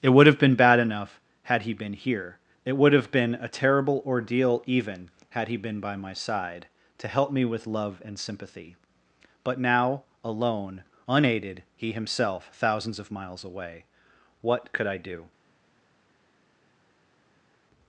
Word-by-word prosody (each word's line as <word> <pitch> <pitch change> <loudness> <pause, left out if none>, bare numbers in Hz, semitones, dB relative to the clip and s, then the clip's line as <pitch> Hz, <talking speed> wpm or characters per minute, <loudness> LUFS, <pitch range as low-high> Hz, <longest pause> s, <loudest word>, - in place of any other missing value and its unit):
"It 135 - +4
would 140 +3 +11
have 150 -1 +9
been 135 -3 +6
bad 120 -1 +8
enough 105 -4 -3 0.2
had 120 -2 +1
he 115 +2 -5
been 105 -1 -9
here; 100 -6 -5 0.3
it 130 +1 -1
would 145 +1 +7
have 145 -1 +4
been 120 -4 +2
a 120 0 -9
terrible 135 +2 +2
ordeal 125 0 0
even 105 -9 -3 0.2
had 115 -2 -4
he 120 - -3
been 105 -3 -8
by 100 0 -7
my 95 -1 -11
side, - - -6 0.3
to - - -8
help 140 +2 0
me 130 -1 +1
with 115 -1 -4
love 105 -4 -6
and 100 -2 -14
sympathy; 85 0 -12 0.7
but 125 0 -3
now, 125 +2 +2 0.2
alone, 110 -5 -4 0.2
unaided 110 -9 +1
he 115 -1 -6
himself 110 -1 -3
thousands 110 0 -2
of 105 +1 -14
miles 95 -2 -11
away 90 -3 -13 0.6
what 120 +2 -2
could 105 - -2
I 100 - -3
do? 90 -2 -13
115 Hz, 150 wpm, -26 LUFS, 100-125 Hz, 0.7 s, would